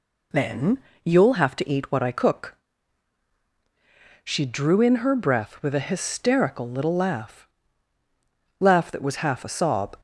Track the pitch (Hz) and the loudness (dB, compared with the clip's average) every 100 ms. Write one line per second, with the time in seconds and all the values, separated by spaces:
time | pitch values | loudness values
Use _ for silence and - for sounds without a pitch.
0 | _ _ _ 151 123 117 151 262 _ _ | _ _ _ -2 -2 -2 -2 -2 _ _
1 | 170 175 214 226 135 - - 139 - 135 | 2 6 6 4 0 0 -4 -4 -2 -2
2 | 123 - 220 - - _ _ _ _ _ | -2 0 0 -2 -10 _ _ _ _ _
3 | _ _ _ _ _ _ _ _ _ _ | _ _ _ _ _ _ _ _ _ _
4 | - _ - - 135 113 143 196 240 247 | -20 _ -8 -4 -4 -2 0 4 4 2
5 | 262 269 151 123 104 - 147 139 139 185 | 0 0 2 0 -2 -6 -4 -4 -4 -6
6 | - - 247 269 147 - 120 127 151 175 | -6 -2 0 2 0 -4 -8 -4 -2 0
7 | 185 123 110 - _ _ _ _ _ _ | -2 -4 -10 -20 _ _ _ _ _ _
8 | _ _ _ _ _ _ 196 180 165 - | _ _ _ _ _ _ 4 4 2 -6
9 | 139 135 156 127 - - 165 107 101 - | -6 -4 -4 -4 -8 -2 0 0 -4 -8